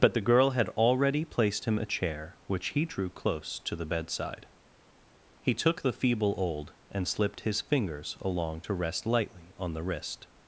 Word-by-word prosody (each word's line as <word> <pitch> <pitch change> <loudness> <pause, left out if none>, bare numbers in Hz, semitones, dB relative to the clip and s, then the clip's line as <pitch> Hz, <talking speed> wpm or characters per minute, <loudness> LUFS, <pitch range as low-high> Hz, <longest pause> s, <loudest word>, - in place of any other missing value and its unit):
But - - +7
the 110 -4 0
girl 125 +3 +8
had 120 -6 +2
already 135 +6 +4
placed 110 -10 +1
him 110 -3 +2
a 110 - -2
chair, 80 -6 -3
which 95 -2 -1
he 150 +2 +1
drew 95 - -4
close - - -3
to - - -3
the 85 0 -5
bedside. 80 0 -3 0.9
He 125 - +2
took 165 +7 +2
the 130 -3 +2
feeble 110 -5 +2
old 80 -6 -3 0.2
and 95 -2 -3
slipped 105 0 0
his 105 -1 +1
fingers 95 - -1
along 85 -4 -2
to 90 +5 -4
rest 90 -2 -2
lightly 100 -6 -1
on 90 -3 -4
the 80 0 -5
wrist. 85 -4 -5
100 Hz, 185 wpm, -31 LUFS, 85-120 Hz, 0.9 s, girl